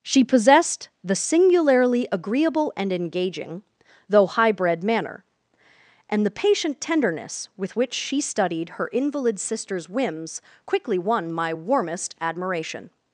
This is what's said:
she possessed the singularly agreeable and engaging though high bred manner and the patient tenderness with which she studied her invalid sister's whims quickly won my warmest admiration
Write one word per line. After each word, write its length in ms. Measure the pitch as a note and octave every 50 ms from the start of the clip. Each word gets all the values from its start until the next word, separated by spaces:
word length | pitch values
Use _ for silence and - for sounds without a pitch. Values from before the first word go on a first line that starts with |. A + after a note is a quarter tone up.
| _
she 200 | - - C4+ B3
possessed 640 | - C4 B3 G3+ B3+ C#4 D#4+ E4+ - - - - - _ _ -
the 120 | F3+ F#3+
singularly 920 | F#3 - - D#4 E4 F#4 F#4 F4 F4+ D#4+ C#4+ B3+ B3 B3+ B3 A#3+ A#3+ B3 -
agreeable 640 | - F#3 D#3 G3+ A3 C#4 D#4+ D#4+ C4 D#4 D4+ - -
and 160 | - G3 G3
engaging 680 | F#3 F3 F3 E3 D3 F3+ F3+ F#3+ F3 D#3+ - - D#3+ F#3+ _ _ _ _ _ _ _ _ _ _
though 180 | G3 G#3 G3
high 260 | E3+ - A#3 A3+ A3+
bred 300 | G#3 F3+ F#3 F3 E3+ E3
manner 420 | F3 G#3+ A3+ G#3+ D#3+ - - - _ _ _ _ _ _ _ _ _ _ _ _ _ _ _ _ _ -
and 160 | G#3+ G#3+ G#3
the 60 | G3+
patient 500 | - - - G#4 G#4 - - D#4+ C#4 _
tenderness 680 | - - E4 D#4+ C4 F#3 E3 C3+ G2+ - - - - _ _
with 200 | - F#3+ F#3 -
which 160 | A#3 B3+ B3
she 280 | - - - - C4+ C#4+
studied 500 | - - - - G3 F3 F3 E3 E3 E3
her 180 | - - F3+ -
invalid 500 | - A#3+ C#4 D4 C4+ D4 B3+ A#3 G#3+ F#3
sister's 500 | - - A3 A3 - - G3+ F3+ D#3+ E3+
whims 520 | F3+ C4 C4 G3 D#3 D#3+ D#3+ E3 - - _ - _ _ _
quickly 340 | - - G4 _ - G3+ F3+
won 340 | E3+ G3+ A#3 G#3+ E3+ E3
my 200 | E3 E3+ E3 E3
warmest 640 | E3 D#3+ D#3+ G3 C4+ C4+ F#3+ D#3+ E3 F#3 - - - _
admiration 720 | D#3+ E3 E3 F3 F3+ F#3 F#3 E3 D3+ - - A2 G2 - _ _ _ _